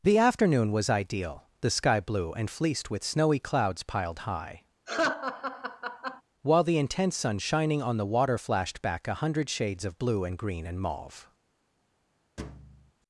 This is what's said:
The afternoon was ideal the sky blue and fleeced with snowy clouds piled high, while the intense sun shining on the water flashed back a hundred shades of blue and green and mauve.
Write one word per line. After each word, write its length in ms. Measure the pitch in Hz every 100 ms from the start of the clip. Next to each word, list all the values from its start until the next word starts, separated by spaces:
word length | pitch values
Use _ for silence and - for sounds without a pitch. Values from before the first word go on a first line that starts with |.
The 140 | 196 208
afternoon 540 | 240 - 202 135 110
was 180 | 107 104
ideal 540 | 107 101 101 85 71 _ _
the 80 | 123
sky 300 | - 143 107
blue 320 | 95 107 82
and 160 | 80 107
fleeced 400 | - 160 135 -
with 140 | 101
snowy 340 | - 156 156 143
clouds 460 | - 143 101 90
piled 360 | - 104 87 85
high, 440 | - 87 80 - _ _ - - 311 - 269 - 254 - 240 - 240 - 262 - _ _
while 220 | 135 165
the 120 | 165 165
intense 380 | 139 - 190
sun 240 | - 127 101
shining 420 | - 156 156 147
on 160 | 123 113
the 80 |
water 320 | 101 117 131
flashed 460 | 117 - 101 92 -
back 260 | 107 85 -
a 60 |
hundred 360 | 98 156 156 143
shades 360 | - 110 92
of 160 | 101 -
blue 240 | 123 107
and 160 | 90 90
green 260 | 104 85
and 160 | 80 90
mauve. 480 | 90 71 - - - _ _ _ _ _ _ _ _ _ _ - - - - - _ _